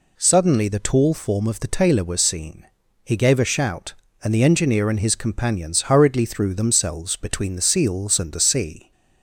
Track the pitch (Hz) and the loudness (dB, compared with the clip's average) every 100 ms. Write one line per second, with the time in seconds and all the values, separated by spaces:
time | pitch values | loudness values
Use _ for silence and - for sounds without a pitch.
0 | _ _ - 180 180 120 104 101 - 135 | _ _ 4 4 4 0 0 -4 0 2
1 | 147 165 - 101 110 110 - - 185 123 | 2 0 -4 -2 -2 -4 -6 0 2 2
2 | 87 87 - 85 78 - - _ _ _ | 0 -2 -2 -2 -12 -18 -20 _ _ _
3 | - 110 123 131 123 - 123 85 - - | -6 0 2 2 0 -2 -4 -6 -14 -20
4 | _ _ 110 110 135 165 156 107 104 110 | _ _ -2 2 4 4 2 0 0 0
5 | 110 - 117 - 120 104 80 85 - 135 | -2 -2 -4 -4 -4 -4 -4 -6 2 4
6 | 147 127 117 - 101 90 117 - 90 78 | 6 2 -4 -2 -2 0 0 0 0 -8
7 | 82 - - - 98 90 - 190 127 90 | -8 -8 -8 -6 -6 -2 0 2 0 -2
8 | 104 - 82 80 - 139 82 - _ _ | -2 -2 -2 0 0 0 -4 -12 _ _
9 | _ _ | _ _